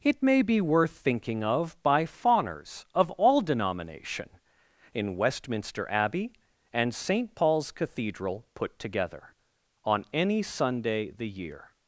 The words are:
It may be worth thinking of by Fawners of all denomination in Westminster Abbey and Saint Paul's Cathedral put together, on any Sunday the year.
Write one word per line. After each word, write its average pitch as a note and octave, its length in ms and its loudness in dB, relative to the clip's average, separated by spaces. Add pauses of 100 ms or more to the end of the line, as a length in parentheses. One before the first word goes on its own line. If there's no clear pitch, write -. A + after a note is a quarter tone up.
It - 220 0
may C4+ 180 4
be A3 200 2
worth E3 300 2
thinking A2+ 520 -2
of C#3 400 0
by D3 240 4
Fawners A#2 880 -2
of F3 160 4
all C4 300 4
denomination F#2 880 -4 (680)
in G#2 200 -2
Westminster A2 760 -2
Abbey G#2+ 420 0 (400)
and A#2+ 220 0
Saint G#3+ 420 -2
Paul's D#3 380 2
Cathedral G#2 840 -6
put - 240 -6
together, F#2+ 560 -4 (480)
on G#2 300 0
any G3+ 280 0
Sunday A#2 680 -2
the A2+ 160 -8
year. F2 440 -10 (160)